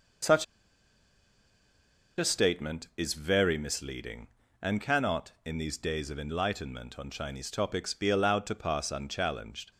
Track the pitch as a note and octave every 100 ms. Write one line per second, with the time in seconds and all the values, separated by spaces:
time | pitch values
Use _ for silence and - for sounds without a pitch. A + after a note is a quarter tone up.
0 | _ _ - D#3 - _ _ _ _ _
1 | _ _ _ _ _ _ _ _ _ _
2 | _ - E3 - F#2+ F2 D#2 E2 - -
3 | E2 D#2 D2+ G2 F#2 D#2+ D2 - C#2 B1+
4 | A#1+ A1+ A1+ _ _ _ F#2+ G#2 C#3 C#3+
5 | A#2+ D#2+ - _ D#2+ D#2+ D#2 - E2+ D#2
6 | C#2+ C#2+ D2 E2 G2 G2+ C#2+ B1 A#1+ -
7 | C#2 - C#2+ C2+ - - G2+ F#2 - -
8 | G2+ G2 G2+ G#2 - G#2+ E2+ D2+ - C#2
9 | C#2 - F2 B1+ A1 - -